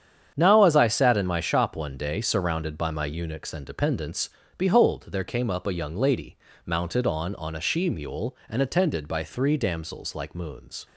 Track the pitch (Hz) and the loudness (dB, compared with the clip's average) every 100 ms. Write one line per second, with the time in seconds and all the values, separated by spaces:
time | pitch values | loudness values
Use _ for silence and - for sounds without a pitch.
0 | _ _ _ - 175 214 190 143 117 - | _ _ _ 2 6 8 8 6 4 4
1 | 127 107 92 85 - 139 117 - 76 67 | 4 4 2 0 0 0 0 -2 -6 -4
2 | 73 80 - 104 87 82 78 76 82 78 | -4 -2 0 0 0 -2 -4 -2 -4 -2
3 | 73 80 82 78 - 78 71 - 147 113 | -4 -4 -6 -6 -8 -10 -10 -2 0 0
4 | 78 - - _ _ - 185 220 147 71 | -4 -6 -8 _ _ -2 2 4 4 0
5 | - 95 95 120 123 90 101 87 76 87 | -4 -4 -2 -2 0 -2 -2 -2 -4 0
6 | 135 104 65 - - - - 85 87 123 | 0 0 -4 -16 -20 -16 -4 -2 0 0
7 | 120 78 87 - 80 80 - 165 185 90 | 0 -2 -4 -4 -6 -4 -4 -2 -2 -2
8 | 71 71 120 _ - 117 135 175 185 85 | -4 -4 -6 _ -6 -2 0 2 2 -2
9 | 73 82 80 - 139 151 107 82 80 - | -4 -4 -4 -2 0 2 0 -2 -6 -10
10 | - 80 73 87 82 62 - - - | -8 -8 -8 -6 -8 -8 -14 -16 -16